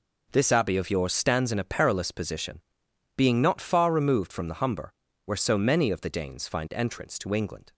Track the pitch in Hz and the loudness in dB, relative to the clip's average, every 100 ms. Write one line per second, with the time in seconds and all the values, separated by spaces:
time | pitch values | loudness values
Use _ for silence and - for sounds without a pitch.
0 | _ _ _ 131 139 120 101 95 90 95 | _ _ _ 0 4 2 4 0 2 0
1 | 90 - - 123 127 104 92 - 151 95 | 0 0 2 2 2 -2 -4 2 2 2
2 | 85 - 85 80 - - _ _ _ _ | -4 -6 -6 -6 -8 -12 _ _ _ _
3 | _ - 131 117 147 - - 175 170 160 | _ 2 4 4 2 0 0 2 4 2
4 | 143 123 87 - 85 80 135 101 - _ | 2 2 0 -6 -6 -2 -2 -4 -8 _
5 | _ _ - 104 - 104 107 165 131 85 | _ _ -8 -4 0 2 2 2 2 0
6 | 82 85 71 65 - 85 80 - 120 - | -4 -6 -8 -10 -6 -6 -6 -4 -4 -4
7 | - - 95 104 104 50 - | -12 -10 -4 -2 -2 -8 -18